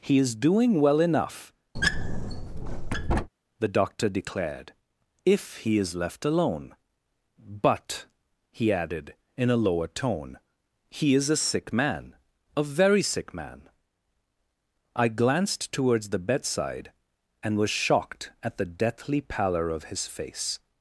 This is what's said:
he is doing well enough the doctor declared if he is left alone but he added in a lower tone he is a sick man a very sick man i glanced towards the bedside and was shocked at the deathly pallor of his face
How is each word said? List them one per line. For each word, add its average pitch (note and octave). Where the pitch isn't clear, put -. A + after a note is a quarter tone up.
he C#3
is C3
doing F3+
well C#3+
enough -
the A2
doctor G2+
declared F2
if -
he G#2+
is F2+
left F2
alone D3
but G#2+
he G#2+
added E2
in B2
a A#2+
lower F2
tone D2+
he C#3+
is C#3
a D3+
sick -
man A2
a D3+
very F#3
sick -
man D2
i A#2+
glanced B2+
towards A#2
the G2+
bedside F2
and G#2+
was G#2
shocked -
at -
the G2+
deathly A#2
pallor F2
of D#2
his -
face -